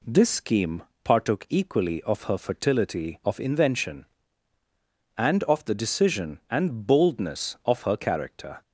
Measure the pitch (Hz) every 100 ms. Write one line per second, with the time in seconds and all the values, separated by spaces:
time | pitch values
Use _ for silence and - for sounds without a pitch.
0 | - 123 226 - - 107 85 85 - _
1 | - 113 - 104 - 165 185 - 90 82
2 | - 104 - 98 - - 143 127 98 87
3 | 82 85 - - 127 147 147 127 - 71
4 | - _ _ _ _ _ _ _ _ _
5 | _ - 123 190 - 151 - 104 113 -
6 | 196 113 80 73 _ 127 180 113 101 143
7 | 175 123 87 71 - - - 120 104 107
8 | - 82 67 - 73 71 _